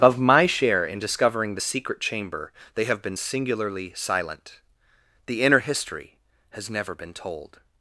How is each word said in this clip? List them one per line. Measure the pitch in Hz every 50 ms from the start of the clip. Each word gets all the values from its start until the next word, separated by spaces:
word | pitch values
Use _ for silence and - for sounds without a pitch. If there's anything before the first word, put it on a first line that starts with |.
Of | 120 127 123
my | 123 131 127 135 151 180
share | 175 - - 139 120 101 92 87
in | 78 98
discovering | 101 107 104 - - 135 117 113 113 110 104 101
the | 95
secret | - - - 131 - - - -
chamber | - - 113 107 101 92 80 76 76 - _ - - - _
they | 113 113
have | 123 117 101
been | - 101 95
singularly | 92 - - - 135 135 123 117 107 107 104 98 95 92 90 85
silent. | - - - 95 92 85 80 78 - _ - - _ _ _ _ _ _ _ _ _ _ _ _ _ _
The | - 123 110
inner | 127 139 143 131
history | - 147 143 - - - 87 76 69 - _ _ _ _ _ _ _ _
has | - 107 98 110
never | 110 107 101 - 87
been | - 85 85 85
told. | - - 98 85 76 76 - - _ _ _ _ _